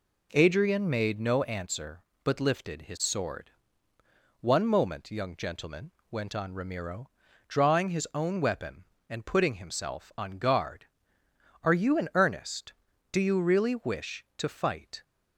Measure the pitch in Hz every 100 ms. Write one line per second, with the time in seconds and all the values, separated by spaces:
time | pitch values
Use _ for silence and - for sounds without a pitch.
0 | _ _ _ 143 175 185 202 202 196 120
1 | 110 104 113 127 - 107 90 - 78 82
2 | _ _ - - 135 123 - 78 80 92
3 | - 107 87 67 - _ _ _ _ _
4 | _ _ _ _ 113 143 226 208 110 71
5 | - 107 95 85 95 82 85 73 151 _
6 | _ 110 101 107 95 92 92 90 85 92
7 | 135 _ _ _ _ 143 143 165 190 170
8 | - 147 165 190 135 98 73 65 - _
9 | _ 113 - 190 180 95 87 - 80 64
10 | - - 98 95 123 127 73 - - _
11 | _ _ _ _ _ _ 160 175 226 302
12 | 185 180 185 78 - - - _ _ _
13 | _ 190 190 190 175 190 233 240 123 98
14 | - - _ - - - 151 78 - -
15 | _ _ _